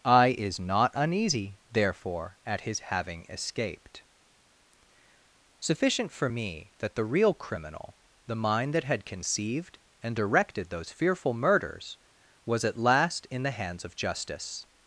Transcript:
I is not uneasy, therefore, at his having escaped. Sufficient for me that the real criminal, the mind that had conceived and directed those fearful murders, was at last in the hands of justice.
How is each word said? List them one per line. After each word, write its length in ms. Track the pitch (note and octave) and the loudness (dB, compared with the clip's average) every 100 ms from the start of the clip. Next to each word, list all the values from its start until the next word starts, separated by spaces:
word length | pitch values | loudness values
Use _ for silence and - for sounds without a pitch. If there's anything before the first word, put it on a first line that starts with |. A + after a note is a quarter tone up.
I 260 | B2+ B2 B2+ | 8 8 8
is 300 | A#2+ G2+ F2+ | 4 -4 -4
not 320 | F2+ G2 A#2+ | 0 2 2
uneasy, 640 | - D3+ F#3 A3 C3+ G2 G2 _ | 2 0 0 0 -2 -4 -12 _
therefore, 680 | A#2 G2+ - F#2+ F2 E2+ - | 2 2 0 -6 -6 -8 -12
at 160 | - G#2 | -8 -6
his 180 | A2+ G#2+ | -4 -8
having 460 | - F#2+ F2 E2+ - | -4 -4 -4 -10 -12
escaped. 760 | F#2 - - G#2+ - - - _ _ _ _ _ _ _ _ _ _ _ _ _ _ _ _ | -10 -8 -4 -6 -8 -16 -20 _ _ _ _ _ _ _ _ _ _ _ _ _ _ _ _
Sufficient 520 | - D#3+ C4+ - G#3 | -2 2 2 2 -4
for 160 | - C3 | -2 -2
me 460 | A#2 G#2+ D#2+ - _ | -2 -4 -6 -14 _
that 160 | A2 | -6
the 100 | - | -2
real 300 | A2 D3+ G#3+ | 0 4 4
criminal, 600 | E3+ - E2+ D2+ D2+ - - _ _ - | 2 -6 -8 -8 -12 -14 -18 _ _ -6
the 80 | A2+ | -2
mind 380 | A2 G#2+ C3+ | 2 2 2
that 100 | D#3+ | -2
had 200 | C#3 A#2+ | 0 -2
conceived 760 | - F#2 F2 - G#2+ C3+ F3 - _ _ | -2 -8 -4 -2 -2 -4 -6 -20 _ _
and 140 | A#2 | -6
directed 560 | A2+ G2+ D3+ G#3 - F2 | 0 4 4 2 -4 -6
those 220 | E2+ E2+ | -8 -8
fearful 420 | - E3+ F#3 C#3 | -2 0 2 -2
murders, 640 | A#2 D3 G3 D#2+ - - - _ _ _ _ - | 2 4 2 0 -10 -14 -16 _ _ _ _ -2
was 180 | A#2 | 0
at 140 | A2 A2+ | 0 2
last 480 | A#2+ C3 E3+ - - | 4 6 4 -2 -8
in 120 | B2+ | -4
the 80 | C3+ | -4
hands 340 | A2 F#2 F2 | -4 -6 -6
of 120 | - - | -10 -4
justice. 720 | G2 E2 - D2 - - - _ | -4 -4 -6 -8 -8 -12 -14 _